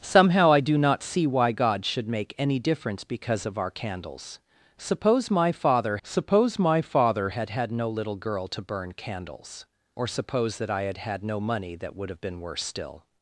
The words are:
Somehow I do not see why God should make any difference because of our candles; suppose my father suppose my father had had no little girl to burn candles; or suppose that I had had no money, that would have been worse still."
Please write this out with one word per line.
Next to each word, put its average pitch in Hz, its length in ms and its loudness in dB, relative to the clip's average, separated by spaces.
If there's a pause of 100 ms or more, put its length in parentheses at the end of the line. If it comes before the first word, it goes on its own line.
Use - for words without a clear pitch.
Somehow 185 500 6
I 147 100 8
do 151 160 2
not 143 260 4
see 170 240 0
why 123 240 4
God 107 340 0
should 113 220 -4
make 110 300 -4
any 139 220 0
difference 117 440 -2
because 117 420 -4
of 104 120 -4
our 92 140 -2
candles; 87 680 -10 (380)
suppose 220 540 0
my 170 200 4
father 120 520 2
suppose 208 580 2
my 160 220 4
father 113 480 2
had 110 200 -4
had 113 220 -4
no 117 180 -2
little 107 260 -4
girl 98 340 -4
to - 120 -8
burn 92 320 -8
candles; 90 720 -12 (300)
or 123 120 -4
suppose 117 520 -2
that 107 120 -4
I 98 120 -2
had 98 160 -4
had 98 240 -6
no 107 180 -4
money, 104 360 -4
that 85 180 -10
would 95 160 -8
have 85 100 -12
been 90 180 -8
worse 85 240 -8
still." 76 420 -10 (160)